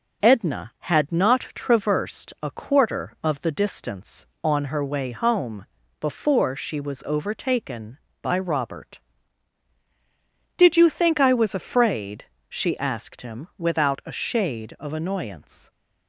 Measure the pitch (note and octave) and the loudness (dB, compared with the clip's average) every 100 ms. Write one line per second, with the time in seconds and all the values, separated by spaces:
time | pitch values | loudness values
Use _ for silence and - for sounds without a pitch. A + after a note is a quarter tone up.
0 | _ _ A3 B3+ E3+ G2 F2 _ - E3 | _ _ 6 6 2 -4 -8 _ 0 2
1 | D3 E3 G3+ B3 - - - A#3 G#3+ D#3+ | 2 2 4 2 0 -10 2 2 4 0
2 | F#2 - - - C#3+ - - C#4+ A#3+ G#2 | -2 -8 -12 -8 -8 -8 2 4 4 0
3 | E2 _ D#3+ D3 E3+ D3 G3+ - - F#2+ | -6 _ -2 0 -2 -2 -2 -2 -8 -8
4 | - - - _ D#3+ D3 C#3 D3+ C#3 C#3+ | -8 -10 -10 _ 0 0 0 -2 -2 -4
5 | C3 A#2 A#3+ A3 B2 G#2 - _ _ _ | -4 -2 0 0 -2 -8 -12 _ _ _
6 | D3+ - - C4+ C#3+ C3+ - D3 C#3+ C#3 | -6 -2 2 2 2 -2 -6 -6 -6 -8
7 | - D3+ F3+ A3 - B3+ - A#2 A2 B2+ | -4 -2 -2 -6 -2 -2 -2 -10 -10 -14
8 | _ _ B2+ F#3 F#3 C#3+ B2 E2+ - - | _ _ 0 0 0 -2 -2 -8 -14 -20
9 | _ _ _ _ _ _ _ _ _ _ | _ _ _ _ _ _ _ _ _ _
10 | _ _ _ _ _ - F#4 - E4+ - | _ _ _ _ _ 6 6 8 4 6
11 | E4+ D#4+ C4 B3 A3 F#3 - B3 A#3 B2+ | 0 4 4 4 0 -2 0 2 2 2
12 | G2+ G#2+ - _ _ - F3 - C#3 A2+ | -6 -12 -14 _ _ -2 -2 0 -2 -4
13 | - - B2 A2 E3 - E3+ D#3+ D3 C#3 | -8 -10 -10 -10 -10 -4 -2 2 0 0
14 | - - - A#3 F3+ A#2 A2 - D3+ D#3 | -6 -8 -2 0 -2 -4 -8 -10 -6 -4
15 | E3+ G3 A#2 E2+ - - - _ _ _ | -4 -4 -6 -10 -14 -16 -16 _ _ _